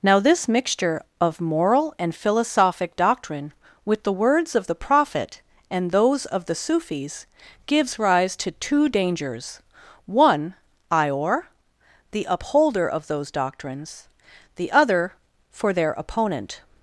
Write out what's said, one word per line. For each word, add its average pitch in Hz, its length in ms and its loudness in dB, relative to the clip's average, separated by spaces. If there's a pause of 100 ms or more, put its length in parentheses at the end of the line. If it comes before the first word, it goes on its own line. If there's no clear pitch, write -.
Now 196 160 6
this 294 280 2
mixture 208 560 -2 (160)
of 170 220 0
moral 190 580 2
and 170 160 -4
philosophic 208 800 0
doctrine 160 580 -2 (320)
with 214 200 -2
the 202 80 0
words 269 420 0
of 196 120 0
the - 80 -2
Prophet - 640 0 (280)
and 180 220 -2
those 240 360 2
of 180 180 -4
the 165 100 -4
Sufis 160 720 -6 (400)
gives 294 320 0
rise 185 380 2
to - 160 -6
two 294 360 0
dangers, 170 720 -4 (460)
one 185 480 2 (360)
ior 156 560 0 (680)
the 214 160 -4
upholder 240 600 0
of 156 200 -6
those 147 240 -6
doctrines, 139 760 -8 (480)
the 180 160 -6
other 190 440 2 (360)
for 202 220 -2
their 165 200 0
opponent. 180 680 -4 (220)